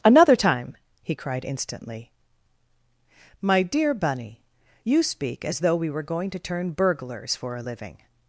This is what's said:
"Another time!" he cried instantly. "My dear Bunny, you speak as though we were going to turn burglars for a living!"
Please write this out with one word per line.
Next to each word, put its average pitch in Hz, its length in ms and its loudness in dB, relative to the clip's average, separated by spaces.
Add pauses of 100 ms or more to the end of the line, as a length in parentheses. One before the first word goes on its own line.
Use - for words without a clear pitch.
"Another 269 320 8
time!" 127 400 0 (280)
he 165 100 -4
cried 131 320 -4
instantly. 117 680 -10 (1300)
"My 190 220 2
dear 294 300 0
Bunny, 127 460 -4 (460)
you 294 180 4
speak - 400 -4
as 151 180 -4
though 170 160 2
we 165 120 -2
were 151 140 -4
going 170 280 -4
to 185 80 -8
turn 175 340 -6
burglars 127 600 -2
for 123 220 -8
a 120 60 -10
living!" 117 380 -10 (300)